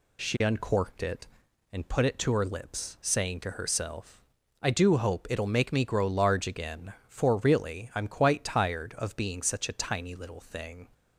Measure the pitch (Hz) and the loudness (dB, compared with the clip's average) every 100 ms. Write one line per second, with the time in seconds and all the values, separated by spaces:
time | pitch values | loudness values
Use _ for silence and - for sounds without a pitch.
0 | _ - - 123 107 110 - 104 90 - | _ -10 -6 0 0 0 2 2 0 -4
1 | 85 90 - - _ _ _ 95 - - | -6 -6 -12 -20 _ _ _ -10 -2 2
2 | 131 - - 110 98 87 - - - - | 2 0 0 2 0 -4 -8 -10 -10 -8
3 | - - 92 90 95 - - - 82 80 | -2 0 0 -4 -8 -6 -2 -2 -2 -8
4 | - - _ _ _ _ 139 123 196 143 | -14 -20 _ _ _ _ 0 6 6 6
5 | 110 87 - 123 101 117 127 143 120 107 | 4 0 -2 -2 2 2 2 0 2 2
6 | 98 95 98 95 92 87 80 80 90 - | 2 4 4 4 0 -6 -8 -8 -12 -16
7 | _ - 135 107 131 151 82 82 117 107 | _ 0 2 4 6 4 2 -8 -8 -6
8 | 104 - 139 143 - 120 92 82 80 - | -6 2 4 4 0 0 0 0 -8 -6
9 | 107 - 101 90 - 104 - - - 90 | -6 -4 -6 -2 -4 -2 -6 -6 -4 -4
10 | 87 90 87 - - 82 82 87 - _ | -6 -10 -12 -14 -12 -10 -10 -14 -20 _
11 | _ | _